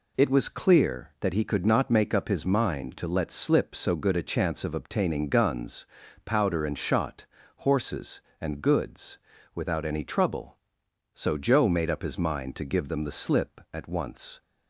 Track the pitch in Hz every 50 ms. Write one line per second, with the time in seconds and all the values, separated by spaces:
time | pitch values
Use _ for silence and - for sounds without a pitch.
0 | _ _ _ - 139 139 131 135 - - _ - - 190 180 160 101 71 62 62
1 | - - _ _ - 95 87 104 110 - - 95 87 107 110 123 131 - 117 110
2 | 107 104 - 101 - - 101 80 71 95 98 107 117 95 78 71 65 65 - -
3 | - 82 87 92 87 - - - - - 160 143 - _ - - - 104 87 78
4 | 71 98 87 87 82 - - 123 98 85 78 - - 85 73 78 69 - - 113
5 | 98 85 80 73 76 71 123 120 113 87 67 60 60 58 - - - _ - -
6 | - - - - _ - 113 107 104 98 87 80 76 76 73 - - - 143 113
7 | 78 - - - - _ _ - - _ _ _ - 139 139 127 - - - 60
8 | - - - - _ _ _ _ 87 78 73 71 - 139 147 107 67 55 - -
9 | - - - _ _ _ _ - - _ _ 85 80 90 82 80 76 78 76 78
10 | 73 - - - 190 131 85 64 53 - _ _ _ _ _ _ _ _ _ _
11 | _ _ _ - - 87 78 73 71 110 123 151 135 98 87 85 82 78 80 -
12 | - 80 71 95 85 82 76 69 65 67 65 - 78 69 95 90 76 71 80 73
13 | 78 73 - - - - 156 113 80 _ _ - - _ - 82 - - 85 87
14 | 73 58 - - - - - - _ _ _ _ _